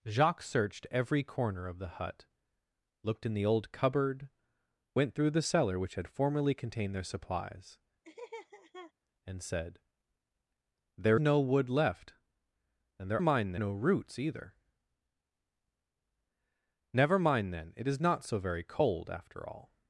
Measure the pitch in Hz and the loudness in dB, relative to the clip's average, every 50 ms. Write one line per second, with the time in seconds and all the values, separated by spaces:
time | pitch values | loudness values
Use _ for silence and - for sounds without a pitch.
0 | _ 113 107 123 151 165 170 - - - - 123 104 101 - - - - - 127 | _ -2 2 4 4 4 4 0 -10 -2 0 0 0 0 -4 -10 -12 -4 -2 -2
1 | 123 - 151 147 139 - - - 123 110 95 90 90 90 87 90 95 90 - - | 0 2 0 -2 -2 -2 -4 -2 -2 -2 -2 -4 -8 -8 -8 -8 -10 -10 -6 -6
2 | 107 92 - - - _ _ _ _ _ _ _ _ _ _ _ _ _ _ _ | -8 -8 -8 -12 -20 _ _ _ _ _ _ _ _ _ _ _ _ _ _ _
3 | - 107 110 _ - 117 107 104 101 104 113 113 101 - - - - 131 131 143 | -4 -4 -4 _ -4 -4 -2 2 4 4 4 2 2 -4 -2 2 2 2 4 2
4 | 139 135 131 135 139 - _ _ _ _ _ _ _ _ _ _ _ _ _ 127 | 0 0 -4 -6 -12 -16 _ _ _ _ _ _ _ _ _ _ _ _ _ 0
5 | 143 120 - 147 151 151 151 165 151 - - 170 139 98 92 92 95 92 - 95 | 0 2 2 2 2 4 2 2 0 4 2 4 4 4 2 0 -2 -2 -4 -6
6 | 87 - _ - 139 143 147 147 143 143 131 - - 113 - 117 104 98 98 95 | -6 -6 _ 0 0 2 2 2 2 2 0 0 -4 -6 -4 -4 -4 -2 -4 -4
7 | 87 - - - - - 92 87 95 95 - 95 95 - - _ _ _ _ _ | -6 -6 -8 -10 -6 -4 -4 -4 -4 -6 -12 -14 -18 -20 -20 _ _ _ _ _
8 | _ 330 - - 480 - - 453 370 _ 403 403 370 330 _ 359 359 320 _ _ | _ -20 -16 -16 -14 -12 -12 -14 -14 _ -20 -20 -20 -18 _ -16 -16 -16 _ _
9 | _ _ _ _ _ 95 95 95 - - - 85 80 85 - _ _ _ _ _ | _ _ _ _ _ -12 -12 -12 -8 -6 -6 -6 -6 -8 -14 _ _ _ _ _
10 | _ _ _ _ _ _ _ _ _ _ _ _ _ _ _ _ _ _ _ - | _ _ _ _ _ _ _ _ _ _ _ _ _ _ _ _ _ _ _ 0
11 | 92 110 110 120 151 147 147 147 139 127 131 139 131 123 127 143 160 117 85 - | 4 4 4 6 4 4 4 4 4 4 2 2 2 2 2 2 2 2 -2 -4
12 | - - _ _ _ _ _ _ _ _ _ _ _ _ _ _ _ _ _ - | -14 -20 _ _ _ _ _ _ _ _ _ _ _ _ _ _ _ _ _ -12
13 | 95 95 110 110 180 160 143 123 104 95 90 98 107 101 101 98 117 170 196 - | -4 -2 0 2 2 2 2 2 0 0 -2 -2 -2 -2 -2 0 2 2 2 2
14 | - - - - 131 160 113 - - 95 _ _ _ _ _ _ _ _ _ _ | 0 -6 -8 -6 -6 -6 -6 -8 -14 -16 _ _ _ _ _ _ _ _ _ _
15 | _ _ _ _ _ _ _ _ _ _ _ _ _ _ _ _ _ _ _ _ | _ _ _ _ _ _ _ _ _ _ _ _ _ _ _ _ _ _ _ _
16 | _ _ _ _ _ _ _ _ _ _ _ _ _ _ _ _ _ _ - 127 | _ _ _ _ _ _ _ _ _ _ _ _ _ _ _ _ _ _ 2 4
17 | 139 147 190 196 170 156 139 117 101 92 87 82 80 82 - - 117 135 139 135 | 4 4 4 4 4 4 4 4 0 -2 -4 -6 -8 -10 -10 -4 -2 -2 -2 2
18 | 165 175 170 - - - 120 101 92 92 85 85 85 - - - 156 120 90 82 | 2 0 0 0 -2 -4 -4 -2 -2 -2 -4 -4 -6 -6 0 2 2 2 2 -2
19 | 85 87 87 85 - _ - - - - - - - _ _ _ _ | -6 -8 -10 -10 -12 _ -16 -14 -12 -12 -14 -14 -18 _ _ _ _